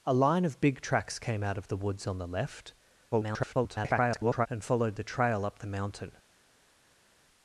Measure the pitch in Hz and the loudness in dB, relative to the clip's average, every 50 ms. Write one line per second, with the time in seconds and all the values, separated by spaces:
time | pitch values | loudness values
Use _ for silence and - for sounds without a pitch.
0 | _ 147 131 127 135 143 165 185 180 165 131 - - 147 131 - - - 135 113 | _ 4 4 6 6 6 6 4 2 0 0 4 2 2 2 2 -2 0 0 0
1 | - - - - - - 113 101 101 101 98 95 - - 104 95 98 101 98 101 | 0 -2 -10 -6 -4 -2 -2 0 0 -2 -2 -4 -4 -4 -4 -2 -2 -2 -2 -2
2 | - 104 95 92 90 87 90 92 127 143 - - - - - _ _ _ _ _ | -4 -4 -4 -4 -6 -4 -2 -2 -4 -4 -6 -14 -18 -20 -20 _ _ _ _ _
3 | _ _ 120 113 107 107 107 - 120 - - 135 120 110 - 110 104 - - 113 | _ _ 0 0 0 0 -2 -2 -4 -2 0 -2 -2 0 -2 -4 0 0 2 2
4 | 123 120 110 - 110 113 120 - 117 - 127 110 - - 131 117 117 110 98 104 | 4 2 2 0 0 0 2 2 0 0 -2 -8 0 0 2 2 2 0 -2 -4
5 | 104 - - - 123 120 113 101 98 101 - - - 101 98 98 101 101 - - | -8 -6 0 0 2 2 2 0 -2 -4 -6 -6 -8 -6 -4 -4 -4 -4 -6 -8
6 | 98 95 - - _ _ _ _ _ _ _ _ _ _ _ _ _ _ _ _ | -14 -14 -14 -20 _ _ _ _ _ _ _ _ _ _ _ _ _ _ _ _
7 | _ _ _ _ _ _ _ _ | _ _ _ _ _ _ _ _